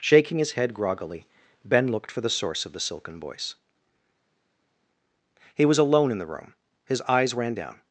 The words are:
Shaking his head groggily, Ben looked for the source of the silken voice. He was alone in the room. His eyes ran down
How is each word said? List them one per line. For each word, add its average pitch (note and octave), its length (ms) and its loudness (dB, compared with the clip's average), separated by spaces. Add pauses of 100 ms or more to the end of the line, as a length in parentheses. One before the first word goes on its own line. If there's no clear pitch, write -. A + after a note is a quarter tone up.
Shaking D3+ 360 6
his D3+ 140 -2
head B2 200 -2
groggily, F#2+ 540 -6 (360)
Ben B2 280 2
looked G#2+ 180 -6
for - 120 -8
the A2+ 80 -2
source - 360 -4
of D#2 80 -16
the F2 60 -12
silken E2 400 -10
voice. D2 340 -12 (2000)
He D3+ 120 4
was D3 120 6
alone D3 320 4
in G#2+ 80 -2
the F2 80 -6
room. D#2 280 -12 (320)
His B2+ 160 -2
eyes B2+ 300 2
ran A#2+ 220 -4
down E2+ 280 -10 (100)